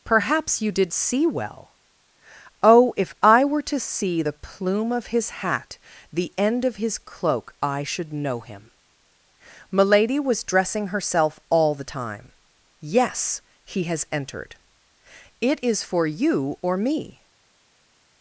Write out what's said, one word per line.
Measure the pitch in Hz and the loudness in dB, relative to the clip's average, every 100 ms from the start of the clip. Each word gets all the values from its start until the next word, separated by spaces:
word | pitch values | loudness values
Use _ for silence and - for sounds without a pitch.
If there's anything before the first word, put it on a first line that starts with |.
"Perhaps | - 220 196 311 311 - | 2 0 2 -2 -2 -2
you | 214 | -2
did | 190 185 | 0 0
see | - - 254 330 | -2 -2 0 0
well." | 160 104 - - _ _ _ _ _ - - - _ | 0 -6 -10 -20 _ _ _ _ _ -20 -20 -20 _
"Oh, | 214 233 247 - | 8 8 8 2
if | 180 - | -4 4
I | 208 233 | 6 6
were | 285 294 | 6 0
to | - 285 | -2 -4
see | - - 196 170 | -4 -4 -2 0
the | 147 | -2
plume | - - - 185 196 226 | -4 -20 -6 -2 -2 -2
of | 240 - | -4 -2
his | 233 220 | -2 -2
hat, | - 185 127 - - - - - | -6 -4 -4 -6 -20 -20 -20 -8
the | 156 180 - | -4 -4 0
end | 208 240 | 0 2
of | 254 208 | -2 -2
his | 220 - | -4 -6
cloak, | - - 170 123 - _ | -12 -4 -2 -2 -4 _
I | 143 139 | -4 -4
should | 143 - 156 | -6 -6 -6
know | 147 143 120 | -6 -4 -6
him!" | 117 101 113 _ _ _ _ _ _ _ - - - | -10 -18 -20 _ _ _ _ _ _ _ -20 -20 -4
Milady | 190 196 208 220 277 | 2 4 4 4 0
was | 269 226 | 0 -2
dressing | - 185 180 214 202 | 0 0 0 -4 -4
herself | 196 - 175 156 - _ | -6 -2 0 0 -2 _
all | 165 156 | 2 2
the | 143 | 0
time. | 139 139 117 104 123 _ _ _ _ _ | -8 -8 -8 -10 -16 _ _ _ _ _
"Yes, | 151 214 247 - - - _ _ | -2 0 0 -2 -6 -6 _ _
he | - 196 | -8 -6
has | 170 160 - | -4 -4 -4
entered." | 151 143 92 - - _ _ _ _ - - - _ | -6 -6 -12 -14 -18 _ _ _ _ -20 -20 -20 _
"It | 240 302 | -2 0
is | 247 208 | 0 -2
for | - 175 160 | -2 0 0
you | 156 302 208 135 - | 0 0 0 -2 -4
or | 180 185 | -4 -2
me!" | 233 302 - - _ _ _ _ _ _ _ _ _ _ | -2 -2 -6 -18 _ _ _ _ _ _ _ _ _ _